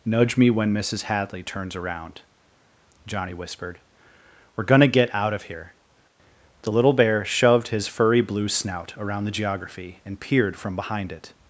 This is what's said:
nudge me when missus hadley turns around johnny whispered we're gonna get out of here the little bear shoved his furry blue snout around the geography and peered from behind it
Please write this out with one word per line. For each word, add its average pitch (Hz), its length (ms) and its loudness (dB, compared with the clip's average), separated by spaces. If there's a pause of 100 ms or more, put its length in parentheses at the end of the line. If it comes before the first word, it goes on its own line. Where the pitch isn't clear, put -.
nudge 117 320 2
me 123 140 6
when 107 240 2
missus 104 300 -4
hadley 101 400 -4
turns 92 320 -10
around 85 460 -10 (840)
johnny 92 280 -6
whispered 87 440 -12 (760)
we're 110 80 -4
gonna 135 240 6
get 123 260 2
out 104 200 -2
of 101 100 -8
here 82 300 -16 (880)
the 110 100 -4
little 120 240 4
bear 110 320 2
shoved 120 440 4
his 104 180 -4
furry 117 340 2
blue 101 260 -4
snout 90 480 -6
around 101 300 -6
the 104 60 -4
geography 95 760 -8
and 101 140 -12
peered 110 360 0
from 95 200 -8
behind 98 360 -2
it 82 200 -16 (180)